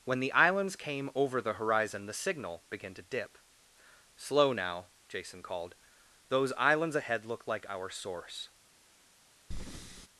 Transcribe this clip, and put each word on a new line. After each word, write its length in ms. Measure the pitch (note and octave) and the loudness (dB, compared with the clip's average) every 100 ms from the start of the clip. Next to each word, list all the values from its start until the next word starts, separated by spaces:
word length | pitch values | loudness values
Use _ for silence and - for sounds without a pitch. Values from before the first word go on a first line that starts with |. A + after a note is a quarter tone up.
When 160 | - B2+ | 0 0
the 120 | C3 | 4
islands 440 | B2+ E3 G3 G3 | 6 8 6 0
came 340 | F#3+ D3 C#3 C3+ | -4 -6 -6 -2
over 260 | C3 C#3 B2 | 2 2 2
the 120 | A2 | 0
horizon 520 | G2+ A2 A2 G#2+ G2+ | 0 2 4 2 -4
the 80 | G2+ | -8
signal 500 | G#2 F#3+ E3 F#2 E2+ _ | -4 -4 -4 -6 -10 _
began 240 | G#2+ G2 | -10 -10
to 80 | F#2+ | -14
dip. 360 | F#2 B2 G2+ - _ _ _ _ - - _ | -6 -6 -6 -12 _ _ _ _ -20 -20 _
"Slow 380 | - - C#3 C#3 | -16 2 6 6
now," 360 | A2+ F2+ F2 F#2 _ _ | 4 -2 -4 -10 _ _
Jason 340 | - F2 F#2 | -8 -8 -14
called. 320 | - F2+ F2 - - - - _ _ | -8 -8 -8 -12 -20 -20 -20 _ _
"Those 240 | C3 C3+ | 2 2
islands 420 | C3 C3 D#3 E3 | 4 4 4 2
ahead 300 | D3 - A2+ | -2 -2 -4
look 220 | A2 A2+ - | -2 -8 -4
like 180 | G#2+ G2 | -6 -4
our 220 | G2 F#2 | -8 -8
source!" 640 | - G#2 F2 - - - _ _ _ _ _ _ _ _ _ _ - - - - - - | -8 -8 -8 -8 -12 -14 _ _ _ _ _ _ _ _ _ _ -6 -6 -10 -14 -18 -20